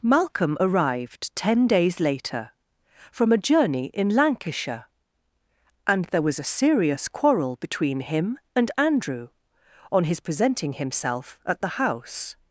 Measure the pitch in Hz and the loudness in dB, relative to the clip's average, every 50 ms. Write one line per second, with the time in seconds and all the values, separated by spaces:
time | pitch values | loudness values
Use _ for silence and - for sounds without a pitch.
0 | - 226 262 311 370 330 _ - 185 151 151 - 185 190 185 190 156 135 123 123 | 4 4 4 4 2 0 _ -2 0 0 2 0 0 0 2 2 0 0 -2 -4
1 | 123 120 - _ - - _ - - 202 226 233 254 226 233 180 175 185 175 - | -6 -10 -10 _ -12 -10 _ -4 0 2 2 4 4 4 4 4 4 2 0 0
2 | 170 147 139 131 - - - 120 110 - _ _ _ _ _ _ _ _ _ - | 0 0 0 -2 -6 -8 -8 -8 -10 -10 _ _ _ _ _ _ _ _ _ -20
3 | - - _ - 240 226 226 220 - - 302 330 269 170 135 131 127 - - 202 | -20 -20 _ 0 2 2 2 2 4 2 4 4 4 2 0 -2 -4 -6 -4 -2
4 | 196 202 208 247 294 311 262 - - 175 143 - - 143 120 113 - _ _ _ | 0 2 2 2 2 2 0 -2 -6 -8 -8 -6 -8 -8 -8 -10 -12 _ _ _
5 | _ _ _ _ _ _ _ _ _ _ _ _ _ _ _ _ _ - 196 190 | _ _ _ _ _ _ _ _ _ _ _ _ _ _ _ _ _ 0 0 0
6 | 175 - - 170 151 156 139 - 139 - - - 262 302 311 240 175 147 143 - | 0 0 0 0 0 0 -2 -2 -4 -4 -2 2 2 4 4 4 2 2 0 -2
7 | - - - - - 294 262 190 139 127 127 _ - - - - 165 139 135 135 | -6 -10 -6 2 2 4 4 4 0 -2 -4 _ -8 -8 -4 -2 -2 -2 -2 -4
8 | 127 135 160 156 170 208 254 - _ _ _ 254 240 220 - - 285 320 302 254 | -4 -2 -2 -2 0 -2 -4 -8 _ _ _ 0 0 0 0 0 0 2 2 0
9 | - - 131 120 120 - _ _ _ _ _ _ _ _ _ - - - - 190 | 0 -2 -6 -8 -10 -14 _ _ _ _ _ _ _ _ _ -20 -10 0 0 0
10 | 175 156 175 - _ - 156 143 220 262 254 - 165 143 127 - 143 135 - - | 2 2 -2 -4 _ -8 -2 0 0 0 0 -2 -4 -6 -6 -6 -6 -4 -4 -4
11 | - 131 123 123 - - - _ _ - 175 _ - 185 - - 269 214 120 117 | -4 -4 -4 -4 -8 -12 -20 _ _ -6 -4 _ -4 -6 -4 -2 -2 -2 -2 -6
12 | - - - - - - - _ _ _ | -8 -10 -10 -8 -8 -10 -12 _ _ _